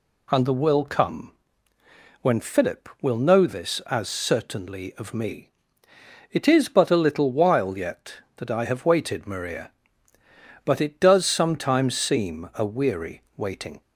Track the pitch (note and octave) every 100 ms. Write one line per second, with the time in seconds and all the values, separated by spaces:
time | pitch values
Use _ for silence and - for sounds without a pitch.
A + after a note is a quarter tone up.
0 | _ _ _ C3+ C3 B2+ D#3 D3 D3 -
1 | G2 D#2+ - _ _ _ _ _ _ -
2 | - _ C3 A2+ - - C4 - - -
3 | C#3 A2+ C#3+ G3 E3+ F#2+ E2 - - B2+
4 | G2 - - A#2 - A2 F#2 G2 F#2 -
5 | G#2+ A2 A2 D#2+ _ _ _ _ _ -
6 | - - _ F3 - D#4+ B3 - E3+ E3+
7 | D#3 D3+ C#3 B2+ F3+ D3+ F#2+ F#2+ F2 -
8 | - - _ _ B2 G2+ A#2 B2+ E3+ E3
9 | D3 G2 G2 F#2 F2 D#2+ F2+ _ _ _
10 | _ _ _ _ - - - C3 D3+ _
11 | F#3 F#3+ - - E3 D#3+ - C3 C3 -
12 | - C3+ F#2+ D#2+ F2 - G#2 A#2 C#3 F2+
13 | E2 E2+ _ - G2+ F#2+ - C#2+ _